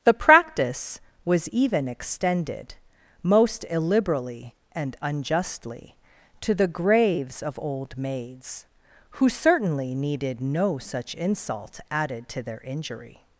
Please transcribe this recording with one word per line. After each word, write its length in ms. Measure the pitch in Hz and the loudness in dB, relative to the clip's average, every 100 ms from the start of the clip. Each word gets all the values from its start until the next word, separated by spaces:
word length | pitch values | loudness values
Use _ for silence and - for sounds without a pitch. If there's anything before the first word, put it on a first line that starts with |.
The 100 | - | 4
practice 840 | 233 - 320 339 - 127 - - - - _ | 4 8 8 8 -2 -2 -2 -8 -10 -18 _
was 240 | 175 175 - | 0 0 2
even 400 | 226 262 180 131 | 0 0 0 -2
extended, 840 | 120 - - 180 180 147 107 - - _ _ _ _ | -6 -6 -2 0 0 -2 -8 -12 -20 _ _ _ _
most 440 | 175 208 226 - - | 4 6 6 0 -4
illiberally 840 | 165 165 208 185 143 123 120 120 _ _ | -2 2 2 2 -2 -4 -12 -16 _ _
and 220 | 170 139 - | -6 -6 -6
unjustly, 960 | 147 147 135 160 185 - 117 117 - _ _ _ _ _ | -4 -4 0 -2 -2 -8 -12 -12 -16 _ _ _ _ _
to 160 | - | -2
the 140 | 196 190 | 2 2
graves 760 | 160 180 220 226 160 131 - | 2 2 4 4 0 -4 -6
of 160 | 151 - | -8 -6
old 380 | 151 135 135 127 | -6 -6 -8 -6
maids, 720 | 135 131 120 127 - - - _ _ _ _ | -4 -4 -8 -14 -12 -14 -14 _ _ _ _
who 180 | - 262 | 2 2
certainly 640 | - 311 339 196 143 131 | 4 4 4 2 -2 -2
needed 480 | 131 143 143 135 120 | -2 -2 -2 -4 -4
no 340 | 135 151 202 139 | -2 0 0 -2
such 380 | - 131 - | -6 -8 -8
insult 680 | 165 175 208 - 110 202 - - | -6 -2 -2 -4 -6 -10 -18 -6
added 380 | 151 151 120 120 | -4 -4 -6 -8
to 140 | 139 | -8
their 180 | 120 110 | -8 -10
injury. 680 | 127 139 156 113 117 117 _ | -8 -8 -6 -10 -14 -20 _